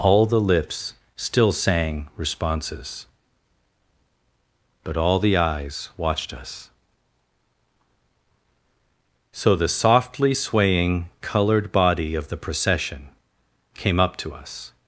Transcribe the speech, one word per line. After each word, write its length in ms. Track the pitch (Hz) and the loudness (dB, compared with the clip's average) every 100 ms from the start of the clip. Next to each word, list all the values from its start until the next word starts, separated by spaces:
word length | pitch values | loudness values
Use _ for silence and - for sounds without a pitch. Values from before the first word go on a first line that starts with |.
All 220 | 98 101 | 6 4
the 160 | 110 113 | 4 2
lips 540 | 101 87 76 - - - _ | 4 2 0 -10 -14 -18 _
still 360 | - - - 110 | -12 -2 2 2
sang 560 | 90 - 85 80 76 71 - | 2 0 0 -2 -6 -10 -8
responses, 880 | 78 - 82 80 - - - - - _ _ _ _ _ _ _ _ _ _ _ _ _ _ _ _ _ | -8 -4 -4 -4 -6 -12 -14 -16 -20 _ _ _ _ _ _ _ _ _ _ _ _ _ _ _ _ _
but 140 | 78 80 | -6 0
all 220 | 82 92 | 2 4
the 180 | 104 90 | 2 2
eyes 520 | 82 76 71 - - | 0 -2 -8 -12 -16
watched 380 | - 82 76 - | -4 -4 -4 -8
us. 380 | 64 - - - _ _ _ _ _ _ _ _ _ _ _ _ _ _ _ _ _ _ _ _ _ _ _ _ _ _ | -14 -14 -18 -20 _ _ _ _ _ _ _ _ _ _ _ _ _ _ _ _ _ _ _ _ _ _ _ _ _ _
So 240 | - 110 | 0 2
the 120 | 92 82 | 4 0
softly 680 | - 113 123 - - 139 | 2 4 4 2 -2 0
swaying 760 | 131 - 110 98 90 87 90 87 _ | 0 -2 2 2 2 2 -2 -4 _
coloured 520 | - 107 104 110 98 | -2 0 2 2 2
body 420 | 98 90 85 78 | 2 4 2 -2
of 140 | 80 76 | -4 -6
the 80 | - | -8
procession 720 | - 78 - 87 - 69 69 _ _ _ _ _ _ | -6 -4 0 0 -2 -10 -18 _ _ _ _ _ _
came 240 | - 101 90 | -4 0 2
up 160 | 92 - | 2 0
to 100 | - | -12
us. 380 | 65 - - - _ | -12 -16 -16 -18 _